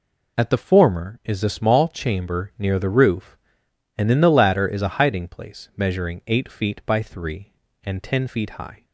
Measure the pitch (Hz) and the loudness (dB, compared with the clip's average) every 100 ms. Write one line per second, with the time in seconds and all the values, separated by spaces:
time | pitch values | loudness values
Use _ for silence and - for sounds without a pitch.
0 | _ _ _ - 117 - - 196 147 87 | _ _ _ -4 -2 -2 4 6 6 2
1 | 90 117 - 98 104 - 110 127 160 - | -8 -12 -8 -4 -4 0 2 2 2 -4
2 | 123 95 90 87 101 - 101 95 92 113 | -4 -4 -4 -6 -6 -4 -2 0 2 4
3 | 123 87 - _ _ _ _ _ _ - | 4 2 -8 _ _ _ _ _ _ -4
4 | 107 131 170 147 101 95 98 101 98 - | 0 4 4 6 4 2 -2 -2 -4 0
5 | 143 95 87 - - - - - 98 92 | -2 -2 -10 -14 -16 -16 -18 -4 -2 -2
6 | 87 87 - 117 - - 104 101 - 110 | -6 -8 -2 -2 -2 -6 -6 -4 -2 -2
7 | 110 98 82 78 101 _ _ _ 101 95 | -4 -8 -8 -8 -14 _ _ _ -8 -8
8 | - 131 127 117 104 - - - _ | -4 -4 -4 -6 -6 -10 -16 -18 _